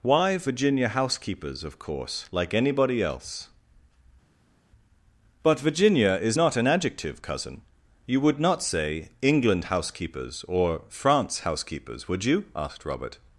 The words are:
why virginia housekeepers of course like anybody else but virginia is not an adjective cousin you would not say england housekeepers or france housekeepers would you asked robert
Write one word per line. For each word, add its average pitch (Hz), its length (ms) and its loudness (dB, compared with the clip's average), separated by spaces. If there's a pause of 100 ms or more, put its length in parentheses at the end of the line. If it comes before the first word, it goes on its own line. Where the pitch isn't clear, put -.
why 175 360 4
virginia 135 480 0
housekeepers 104 760 -4
of 76 140 -10
course - 540 -8
like 90 240 -2
anybody 127 480 2
else - 460 -6 (1900)
but 156 160 4
virginia 147 600 4
is 113 180 2
not 160 220 2
an 117 100 2
adjective 147 560 -2
cousin - 400 -8 (420)
you 131 160 0
would 147 200 2
not 170 200 2
say 78 520 -4 (100)
england 120 440 4
housekeepers 78 840 -6
or 87 400 0
france - 580 0
housekeepers 76 600 -8
would 92 160 -2
you 170 220 2 (100)
asked - 280 -8
robert 64 340 -8 (200)